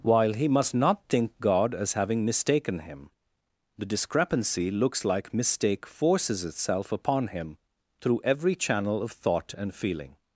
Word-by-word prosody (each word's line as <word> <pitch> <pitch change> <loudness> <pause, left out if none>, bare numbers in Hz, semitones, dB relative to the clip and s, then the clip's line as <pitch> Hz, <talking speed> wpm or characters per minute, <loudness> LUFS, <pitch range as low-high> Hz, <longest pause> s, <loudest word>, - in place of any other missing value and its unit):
While 115 -1 +4
he 145 +8 0
must 140 -1 +3
not 190 +11 +2
think 115 -3 0
God - - +2
as 105 -2 0
having 110 +2 -1
mistaken 115 - +1
him, 75 -3 -16 0.7
the - - -7
discrepancy 90 +1 0
looks 120 +6 +1
like 95 +1 -2
mistake 110 -3 +2
forces 155 - +1
itself 90 +3 -2
upon 135 -4 -1
him 80 -5 -10 0.4
through 120 -2 +1
every 155 +8 +1
channel 105 -6 -1
of 115 - -6
thought 85 -1 -3
and 100 -1 -7
feeling. 75 -7 -6
110 Hz, 150 wpm, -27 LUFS, 95-135 Hz, 0.7 s, While